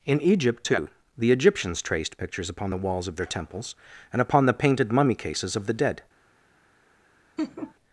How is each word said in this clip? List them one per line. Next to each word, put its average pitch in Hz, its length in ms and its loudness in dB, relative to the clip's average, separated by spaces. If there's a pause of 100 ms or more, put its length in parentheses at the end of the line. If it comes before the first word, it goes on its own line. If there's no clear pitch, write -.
In 143 200 2
Egypt, 151 420 2
too, 87 240 0 (300)
the 117 160 4
Egyptians 127 480 2
traced 80 360 -4
pictures 90 320 -8
upon 95 220 -6
the 95 80 -2
walls 92 300 -4
of 87 80 -8
their 90 100 -4
temples - 480 -10 (400)
and 117 80 0
upon 139 240 4
the 123 80 2
painted 131 380 2
mummy 127 240 4
cases 90 400 -6
of 101 100 -4
the 113 80 -2
dead. 113 300 -2 (1900)